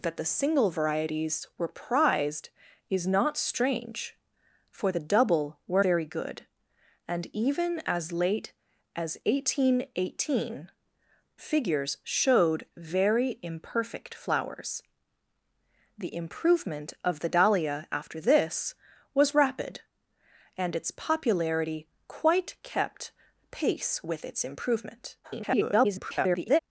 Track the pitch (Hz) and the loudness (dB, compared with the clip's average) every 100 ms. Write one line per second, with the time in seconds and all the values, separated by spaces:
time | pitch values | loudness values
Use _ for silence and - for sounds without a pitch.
0 | 170 - 160 - 285 311 208 165 156 156 | -4 -4 -4 0 2 4 2 2 0 0
1 | 156 156 160 - - - 170 - - 262 | -2 -2 -2 -4 -10 -6 -6 -6 -2 2
2 | 302 180 147 156 - _ - _ _ 190 | 4 2 -2 -4 -14 _ -20 _ _ -2
3 | 175 190 269 285 - - 254 254 - - | 2 2 2 0 -6 -2 0 0 -6 -10
4 | - _ _ _ _ _ _ - 196 175 | -10 _ _ _ _ _ _ -2 -2 -2
5 | 151 208 233 160 147 - - 185 190 170 | 2 2 4 2 0 -8 -2 2 4 2
6 | 151 165 - - - _ _ _ _ _ | 0 -6 -6 -8 -16 _ _ _ _ _
7 | - 175 170 208 240 294 349 339 - 175 | -6 -6 -4 -2 0 0 -2 -2 -2 -4
8 | 160 170 180 214 220 _ _ _ _ - | -2 0 0 0 -6 _ _ _ _ -6
9 | 165 - - 269 269 - 262 254 - - | -6 -2 0 0 -2 2 2 2 0 -4
10 | 185 - - 254 143 113 170 _ _ _ | -4 -4 -2 0 -2 -6 -12 _ _ _
11 | _ _ _ _ - 311 220 147 139 - | _ _ _ _ -2 0 2 0 -2 -8
12 | - - 269 247 165 160 - - 160 180 | -6 -2 4 4 4 2 -6 -16 -4 2
13 | 196 226 262 - 170 165 - 233 226 - | 2 2 0 -4 -8 -8 -4 -4 -4 -10
14 | - - - 147 - - - - _ _ | -12 -12 0 0 0 -8 -10 -12 _ _
15 | _ _ _ _ _ _ _ _ _ - | _ _ _ _ _ _ _ _ _ -10
16 | 170 170 165 - 330 349 - 151 147 - | -8 -6 -8 -2 2 2 0 -8 -10 -4
17 | 180 156 165 175 196 196 151 147 156 147 | -2 -2 0 4 6 4 2 -4 -4 -6
18 | - 160 175 285 165 - - - - - | -6 -2 4 4 4 -4 -8 -12 -20 -20
19 | _ 269 285 294 269 - - - _ _ | _ 2 4 6 4 0 -8 -10 _ _
20 | _ _ _ _ _ - 180 170 - - | _ _ _ _ _ -4 -2 -2 -6 -8
21 | - 311 254 180 165 160 160 156 - _ | -2 0 2 2 2 0 -2 -4 -10 _
22 | - - 311 359 359 - - 202 143 - | -20 2 4 4 0 -16 -6 -2 -2 -4
23 | - _ _ _ _ - 285 - - - | -16 _ _ _ _ -2 -2 0 -6 -8
24 | 160 160 - - 135 143 - 226 - - | -6 -6 -6 -8 -8 -4 -2 -2 -2 -14
25 | - - - - 208 254 156 220 226 185 | -18 -18 -12 -10 0 0 2 4 2 0
26 | - - 143 170 - 311 _ | -6 -2 0 0 2 0 _